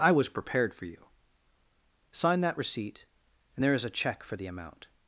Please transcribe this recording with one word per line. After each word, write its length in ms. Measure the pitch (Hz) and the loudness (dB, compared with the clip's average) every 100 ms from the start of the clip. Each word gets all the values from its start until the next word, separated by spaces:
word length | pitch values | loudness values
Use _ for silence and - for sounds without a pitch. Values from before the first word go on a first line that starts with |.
I 100 | 160 | 6
was 180 | 160 127 | 6 4
prepared 440 | - - 131 113 | -4 -2 0 0
for 120 | - | -2
you. 240 | 87 82 - _ _ _ _ _ _ _ _ _ _ | -12 -12 -20 _ _ _ _ _ _ _ _ _ _
Sign 300 | - 170 180 | 0 2 2
that 160 | 175 - | 0 -2
receipt, 480 | - 123 104 - - _ _ _ _ | -4 -4 -6 -10 -20 _ _ _ _
and 80 | - | 0
there 120 | 139 | 2
is 100 | 135 | 2
a 60 | 120 | -2
check 340 | - 135 107 | -4 -4 -4
for 140 | - 98 | -10 -10
the 100 | 92 | -8
amount." 420 | 90 82 - - _ | -10 -12 -16 -20 _